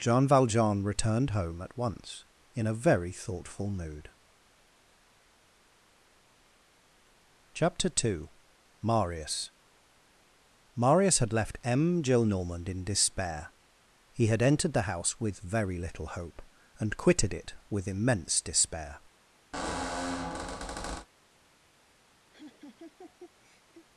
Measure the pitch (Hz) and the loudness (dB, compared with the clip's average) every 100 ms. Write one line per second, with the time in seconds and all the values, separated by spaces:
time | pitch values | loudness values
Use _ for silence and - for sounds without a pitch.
0 | 120 123 139 139 127 113 110 101 101 101 | 4 4 8 6 6 4 4 2 0 2
1 | 110 110 135 104 85 82 90 - 120 82 | 2 2 0 0 -2 -6 -10 -4 -4 -6
2 | - - - _ _ - 110 110 147 110 | -14 -18 -20 _ _ -4 -2 2 2 2
3 | 87 - - 90 - - 101 95 82 76 | 0 -8 -8 -10 -10 -6 -6 -4 -8 -10
4 | - _ _ _ _ _ _ _ _ _ | -16 _ _ _ _ _ _ _ _ _
5 | _ _ _ _ _ _ _ _ _ _ | _ _ _ _ _ _ _ _ _ _
6 | _ _ _ _ _ _ _ _ _ _ | _ _ _ _ _ _ _ _ _ _
7 | _ _ _ _ _ - 165 - 185 - | _ _ _ _ _ 0 0 2 0 2
8 | 117 85 76 - _ _ _ _ 107 113 | 0 -2 -6 -18 _ _ _ _ 2 2
9 | 90 82 73 - - _ _ _ _ _ | 2 -4 -6 -6 -8 _ _ _ _ _
10 | _ _ _ _ _ _ _ - 123 170 | _ _ _ _ _ _ _ 0 4 6
11 | 196 - 117 110 101 - 120 123 165 175 | 6 4 2 0 -2 -6 -2 2 2 2
12 | 131 123 110 98 87 85 87 92 90 98 | 4 4 4 2 -2 -6 -6 -6 -2 2
13 | - - 90 78 80 _ _ _ _ _ | 2 0 -6 -6 -12 _ _ _ _ _
14 | _ - 110 110 123 147 170 139 98 87 | _ 0 2 4 4 4 2 0 -2 -2
15 | - - 110 95 87 113 98 87 90 - | -2 -2 -4 -4 -4 -2 -2 -2 -6 -8
16 | 82 - 85 - - _ _ - 110 - | -8 -8 -10 -14 -20 _ _ -6 -4 2
17 | 180 175 98 85 - - _ 101 98 95 | 2 4 2 -2 -10 -18 _ -6 -4 -2
18 | 120 107 71 - - - - 82 73 73 | 0 0 0 -4 -2 -2 0 -4 -10 -14
19 | - _ _ _ _ - - - 269 269 | -20 _ _ _ _ -8 -6 -6 -6 -6
20 | 269 262 269 269 - - - - - - | -6 -6 -8 -8 -10 -10 -10 -10 -8 -10
21 | - _ _ _ _ _ _ _ _ _ | -14 _ _ _ _ _ _ _ _ _
22 | _ _ _ - 302 _ 285 - 330 _ | _ _ _ -20 -20 _ -20 -18 -20 _
23 | 359 _ 349 _ _ _ _ 330 _ | -20 _ -20 _ _ _ _ -20 _